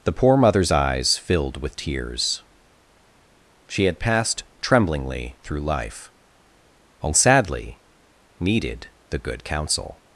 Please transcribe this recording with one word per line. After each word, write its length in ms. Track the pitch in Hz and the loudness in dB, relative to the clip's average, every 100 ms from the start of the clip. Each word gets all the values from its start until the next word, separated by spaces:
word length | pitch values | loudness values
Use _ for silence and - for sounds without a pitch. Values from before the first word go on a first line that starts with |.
The 80 | - | -2
poor 240 | - 127 | 2 4
mother's 360 | 135 120 101 87 | 6 6 4 2
eyes 440 | 76 69 65 - | 2 2 0 0
filled 460 | - - 90 69 65 | -2 0 0 0 -6
with 140 | 69 | -10
tears. 680 | - - 65 60 60 - - _ _ _ _ _ _ _ _ _ _ _ _ _ | -8 -6 -6 -6 -4 -4 -6 _ _ _ _ _ _ _ _ _ _ _ _ _
She 140 | - | 0
had 160 | 95 82 | 0 0
passed 440 | 117 113 113 - - _ | 0 0 0 -6 -10 _
tremblingly 800 | - 127 92 73 65 64 60 - | 2 4 4 -2 -4 -8 -10 -12
through 180 | - 73 | -8 -6
life, 500 | 73 73 55 - - _ _ _ _ _ _ _ _ _ | -2 -4 -6 -14 -20 _ _ _ _ _ _ _ _ _
and 120 | 76 | 0
sadly 640 | 78 123 135 92 64 55 - _ _ _ _ _ _ | 2 6 4 2 -8 -10 -18 _ _ _ _ _ _
needed 480 | 87 113 65 57 - _ _ | 0 0 -2 -10 -16 _ _
the 80 | - | -8
good 240 | 69 58 | -8 -10
counsel. 580 | - 76 76 - - - _ | -6 -6 -2 -4 -6 -16 _